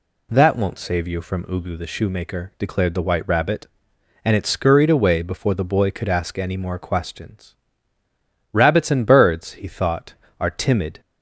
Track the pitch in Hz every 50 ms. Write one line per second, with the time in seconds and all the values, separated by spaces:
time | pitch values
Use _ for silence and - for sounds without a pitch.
0 | _ _ _ _ _ _ 113 123 151 160 - - 107 - - - - - 90 87
1 | 85 87 85 85 - - 95 87 82 - 92 92 85 90 85 82 85 - - -
2 | 110 98 92 90 87 - - 87 87 95 _ _ 101 - - - 90 90 85 92
3 | 80 92 87 85 - - 87 82 80 80 107 - - _ _ _ _ _ _ _
4 | _ _ _ _ _ 113 110 104 - - - - - 135 139 143 151 156 165 135
5 | 107 92 85 82 85 87 95 - - 104 95 90 92 90 98 95 101 98 - -
6 | 107 95 92 87 85 - - 95 95 92 92 92 92 90 90 87 - - 98 90
7 | 85 - - - 85 - 110 _ - - _ _ _ _ _ _ _ _ _ _
8 | _ _ _ _ _ _ _ _ _ _ - 107 120 143 151 165 - - 151 131
9 | 113 104 131 139 117 90 82 82 - - - - - 87 - - 95 85 82 -
10 | _ - - _ _ _ _ _ 87 - - - - 139 127 104 80 78 - -
11 | _ _ _ _